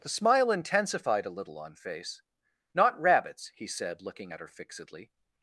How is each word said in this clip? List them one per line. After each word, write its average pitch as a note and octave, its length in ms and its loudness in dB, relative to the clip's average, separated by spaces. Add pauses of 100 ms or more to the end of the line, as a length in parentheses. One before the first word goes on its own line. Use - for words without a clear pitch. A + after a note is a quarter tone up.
The - 80 -14
smile A#3+ 420 4
intensified F3 720 0
a G2+ 40 -6
little, E2+ 300 -10
on D#2 160 -12
face. - 460 -12 (520)
"Not A3 260 4
rabbits?" D#3 560 4
he A2 120 -10
said, F2 340 -6
looking F#2+ 320 -10
at D#2+ 80 -10
her E2 80 -12
fixedly. - 640 -16 (320)